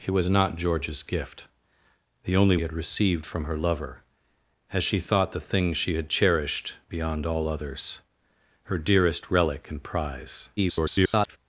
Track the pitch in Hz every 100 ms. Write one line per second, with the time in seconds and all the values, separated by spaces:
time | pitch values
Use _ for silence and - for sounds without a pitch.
0 | - 95 90 98 95 82 87 80 76 73
1 | - 87 69 - - _ _ _ _ _
2 | _ _ - 95 101 87 82 80 - -
3 | 101 85 - 87 76 80 85 80 69 69
4 | _ _ _ _ _ _ _ 95 - 95
5 | - 101 95 - - 95 90 80 - 82
6 | 78 - 95 82 73 - - - _ 82
7 | 80 78 82 80 78 76 73 - - -
8 | _ _ _ _ _ _ - 92 78 98
9 | 87 76 - 87 82 69 - 76 - 87
10 | 76 65 76 - - - 95 - 78 -
11 | 92 107 104 -